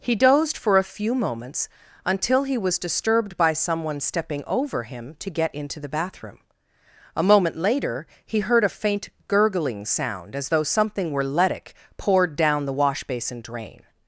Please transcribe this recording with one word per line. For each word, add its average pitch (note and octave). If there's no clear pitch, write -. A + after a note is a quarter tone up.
He A#3+
dozed C4+
for G3
a F#3+
few G#3
moments, C3
until A#3
he C4+
was F#3
disturbed A3
by D#3+
someone D#3
stepping D3
over G#3+
him A#2+
to -
get D#3+
into D3
the C#3+
bathroom. D3+
A D#3+
moment F#3
later, E3
he A3
heard A3
a G3
faint -
gurgling F3
sound, G#2
as C#3
though D#3
something G3+
were C#3
letic C#3+
poured F3+
down D3
the C#3
washbasin C3+
drain. A#2